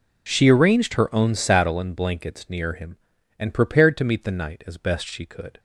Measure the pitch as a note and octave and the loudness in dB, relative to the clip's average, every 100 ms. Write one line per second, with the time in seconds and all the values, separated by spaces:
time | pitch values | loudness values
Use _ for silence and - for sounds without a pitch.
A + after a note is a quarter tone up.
0 | _ _ - - C3+ B2+ F3 A#3 A3+ - | _ _ -8 2 6 6 4 2 -2 -2
1 | A2 A2 A2 G#2+ - F#2 F2 E2 F#2 E2+ | -2 0 0 -2 2 2 2 -2 -6 -4
2 | F2+ F2 E2 - - F2 E2 E2+ E2 E2+ | -4 -4 -8 -14 -12 -8 -6 -8 -14 -18
3 | _ _ _ _ G#2+ - A#2 D#3 D#3 D3+ | _ _ _ _ -6 -2 0 4 4 2
4 | B2 A2+ A2 F#2 D#2 - - E2+ F#2 F2 | -2 -2 -4 -6 -6 -10 -16 -6 -4 -4
5 | - - E2+ - - - | -6 -12 -14 -14 -16 -16